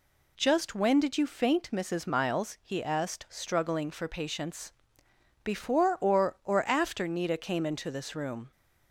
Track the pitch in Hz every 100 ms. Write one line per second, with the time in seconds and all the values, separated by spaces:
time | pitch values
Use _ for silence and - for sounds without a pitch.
0 | _ _ _ - 269 320 - 202 214 277
1 | 294 - 285 - 240 339 - 196 185 175
2 | 185 131 131 135 214 - _ 185 143 156
3 | 175 - - - - 175 165 160 151 -
4 | 160 - 151 - 156 - - _ _ _
5 | _ _ _ _ - 202 - 277 370 370
6 | 196 196 190 - - 196 - 269 330 -
7 | 175 170 175 160 - 175 156 151 143 135
8 | - 151 143 117 123 _ _ _ _